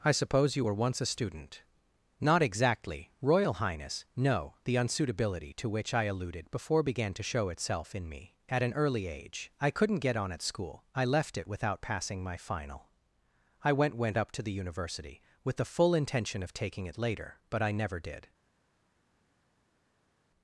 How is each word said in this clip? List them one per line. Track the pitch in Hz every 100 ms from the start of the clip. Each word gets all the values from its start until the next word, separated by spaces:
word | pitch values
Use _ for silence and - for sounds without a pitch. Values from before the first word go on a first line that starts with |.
I | 156
suppose | 139 135 135 143
you | 139
were | 113 101
once | 123 120
a |
student?" | 123 - 104 78 73 - _ _ _ _ _ _
"Not | 143 170
exactly, | 139 98 127 113 - 73 - _
Royal | 131 180 196 95
Highness; | 107 - - - -
no, | - 139 107 73 -
the | -
unsuitability | 123 120 - 147 98 110 87 73 -
to | 117
which | 110 -
I | 120
alluded | 107 95 90 82 -
before | 127 - 160
began | 143 120 107
to | - 101
show | 127 98
itself | 82 - 87 -
in | 101 85
me | 71 92 _ -
at | 127
an | 123
early | 143 147 120 92
age. | 71 - - - _
I | 143
couldn't | - 214 190
get | 127
on | 113 98
at | 85
school. | - - 85 - _
I | 131
left | 123 147 - -
it | 87
without | 104 110 95
passing | - 101 - 98
my | 92 87
'final.' | - 90 71 71 - _ _ _ _ _ _ _
I | 147
went | 139 147
went | 117 117
up | 104 101
to | -
the | 110
university | 98 90 87 85 - 71 67 _ _
with | 135 -
the | 131
full | - 175 170
intention | 143 127 104 101
of | 90
taking | - 98 - 92
it | 92
later, | 117 95 80 - _
but | 113
I | 107
never | 104 107 87
did. | 80 71 - _ _ _ _ _ _ _ _ _ _ _ _ _ _ _ _ _ _ _ _ _